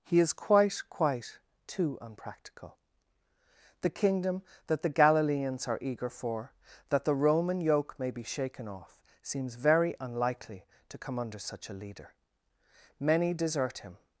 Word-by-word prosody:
He 170 -2 +4
is 170 -1 +4
quite 205 -1 +4
quite 140 - -2 0.3
too 155 -8 -2
unpractical. 115 -2 -15 1.0
The 180 - +2
kingdom 190 0 0 0.2
that 160 -3 0
the 165 -3 -1
Galileans 145 -4 +4
are 115 -2 -2
eager 125 -1 -4
for, 115 0 -6 0.4
that 140 - +1
the 150 - +3
Roman 165 +6 +2
yoke 150 -3 +1
may 130 -1 -3
be 120 -1 -10
shaken 130 -1 -6
off, 95 -3 -14 0.2
seems 130 -3 -5
very 155 +7 +4
unlikely 120 -5 -4 0.2
to - - -12
come 130 -2 -7
under 115 -3 -6
such - - -9
a - - -9
leader. 100 0 -13 0.9
Many 165 +4 +3
desert 155 -6 -2
Him. 90 - -16
140 Hz, 145 wpm, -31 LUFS, 120-165 Hz, 1.0 s, He